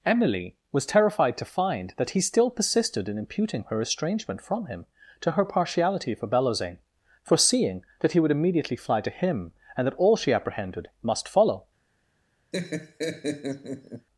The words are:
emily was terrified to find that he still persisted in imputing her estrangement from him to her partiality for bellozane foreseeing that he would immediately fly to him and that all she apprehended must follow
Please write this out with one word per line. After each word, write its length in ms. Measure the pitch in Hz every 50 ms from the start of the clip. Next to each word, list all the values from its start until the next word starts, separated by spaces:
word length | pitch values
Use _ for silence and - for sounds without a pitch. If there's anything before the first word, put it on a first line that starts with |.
| _
emily 500 | 175 220 240 233 147 101 90 90 - - _ _ _
was 160 | - 139 -
terrified 500 | - - 214 214 208 - - 151 123 120
to 80 | - 127
find 480 | - - - 185 190 156 101 90 92 -
that 140 | - - -
he 100 | - 190
still 280 | 180 - - 233 240 254
persisted 580 | - - 202 - - 233 226 - - - -
in 120 | 104 104 107
imputing 460 | 104 - - - 214 214 - 143 - -
her 100 | 113 110
estrangement 640 | 113 - - - 151 165 208 220 - - 190 -
from 240 | - - 190 233 208
him 200 | 135 95 85 85 _ _ _ - - - _
to 120 | - 170
her 140 | 160 - 196
partiality 720 | 196 - 190 175 - - 180 170 185 196 180 - - 107
for 120 | - -
bellozane 520 | 104 123 123 131 127 110 - 98 87 90 - _ _ _ _ _ _ _ _ _
foreseeing 600 | - 165 156 - - - 262 190 104 92 92 _ _ _ _
that 140 | - 160 -
he 60 | 170
would 120 | 160 147
immediately 460 | 147 147 160 185 180 160 - - 127
fly 240 | - - - 123 107
to 80 | 104 -
him 420 | - - 175 185 165 104 87 85 _ _ _ - -
and 100 | - 127
that 100 | 131 131
all 200 | - 180 202 226
she 160 | - - 147
apprehended 560 | 120 98 - - - - 101 92 85 90 80 - _ _
must 260 | - 113 107 - -
follow 380 | - - 190 220 - 104 - - _ _ _ _ _ _ _ _ _ _ _ _ _ _ _ _ _ - 180 170 - 156 156 - - _ _ 160 160 151 - - 151 143 - - 135 139 143 - 135 131 127 - - 113 113 _ _ _